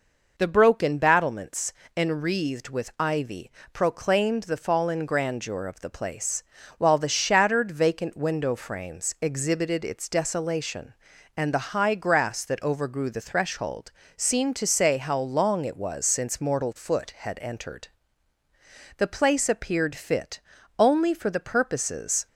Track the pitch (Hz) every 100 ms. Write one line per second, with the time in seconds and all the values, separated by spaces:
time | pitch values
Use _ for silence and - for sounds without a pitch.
0 | _ _ _ _ 180 185 226 226 151 143
1 | 156 170 160 110 92 - - _ - -
2 | 165 156 156 190 147 127 - 131 117 -
3 | 156 156 123 95 - - - - 175 -
4 | - 196 214 226 175 156 - 165 170 165
5 | 151 147 135 123 110 98 95 - 90 -
6 | 98 80 - - _ - - - 165 151
7 | 151 - - 196 208 233 220 151 160 160
8 | 170 - 156 160 143 120 - 98 90 82
9 | - - 160 135 143 165 165 165 - -
10 | - 170 156 170 160 165 - 92 - _
11 | _ - - - 151 139 - 208 208 214
12 | 180 165 117 - - 131 147 143 139 135
13 | 131 113 - 180 190 - 87 64 - _
14 | - - - 247 269 254 202 - 170 135
15 | 139 139 131 135 202 196 135 - 98 73
16 | - - 123 - 143 139 127 - - 151
17 | - - - 92 120 117 - 62 - _
18 | _ _ _ _ _ _ _ - - -
19 | 202 - 277 285 - 214 - 170 156 147
20 | - 147 - - _ - _ - 226 302
21 | 339 320 214 175 - 233 254 143 - 78
22 | 55 - -